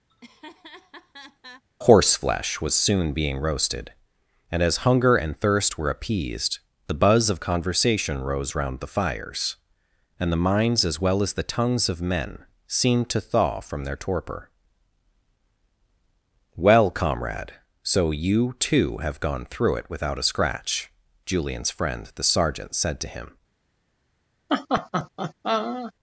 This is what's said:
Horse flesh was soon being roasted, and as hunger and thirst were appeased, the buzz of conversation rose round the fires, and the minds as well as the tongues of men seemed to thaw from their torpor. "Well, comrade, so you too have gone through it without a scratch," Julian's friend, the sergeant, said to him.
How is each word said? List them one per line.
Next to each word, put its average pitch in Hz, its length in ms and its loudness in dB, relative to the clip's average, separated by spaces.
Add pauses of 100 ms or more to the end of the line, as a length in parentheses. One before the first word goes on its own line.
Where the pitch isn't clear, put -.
(1900)
Horse 101 300 8
flesh - 460 -4
was 76 140 -2
soon 90 360 2
being 69 280 -2
roasted, - 520 -4 (600)
and 85 100 0
as 82 240 0
hunger 123 300 4
and 78 240 -4
thirst 101 400 0
were 73 100 0
appeased, 67 720 -4 (260)
the - 80 -4
buzz 104 340 6
of 92 120 0
conversation 87 840 0
rose 69 320 -4
round 67 280 -4
the 69 120 -10
fires, - 640 -4 (640)
and 87 120 0
the 85 140 2
minds 110 400 2
as 82 160 -2
well 95 220 2
as 95 100 -4
the - 80 -4
tongues 120 480 -2
of 85 100 -6
men 90 460 -4 (220)
seemed 120 420 2
to 110 100 0
thaw 101 420 0
from 71 220 -6
their 69 120 -4
torpor. - 560 -6 (2000)
"Well, 101 360 6
comrade, 60 600 -4 (280)
so 85 300 2
you 104 480 2
too 90 380 2
have 78 220 -6
gone 67 240 -4
through 82 340 0
it - 120 -10
without 73 300 -4
a - 80 0
scratch," - 640 -2 (340)
Julian's 69 460 -2
friend, 60 420 -4
the - 100 -8
sergeant, 76 520 0
said 76 240 -2
to 78 80 -6
him. - 300 -14 (2750)